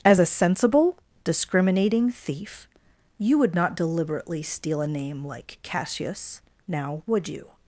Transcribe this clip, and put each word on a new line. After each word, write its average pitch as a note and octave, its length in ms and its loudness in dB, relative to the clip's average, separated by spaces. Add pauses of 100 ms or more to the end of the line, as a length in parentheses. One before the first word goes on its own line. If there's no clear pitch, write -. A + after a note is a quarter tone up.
As G3 160 8
a F3+ 80 6
sensible, A#3+ 680 2 (300)
discriminating F#3+ 840 2
thief, - 600 -10 (480)
you A#3+ 200 2
would A#3 160 4
not F3 220 0
deliberately E3 640 -4
steal D3+ 400 -4
a D3+ 60 -2
name C#3+ 380 -6
like - 360 -14
Cassius, - 800 -8 (300)
now D3+ 360 -6
would G#3+ 220 -2
you?" - 220 -12 (180)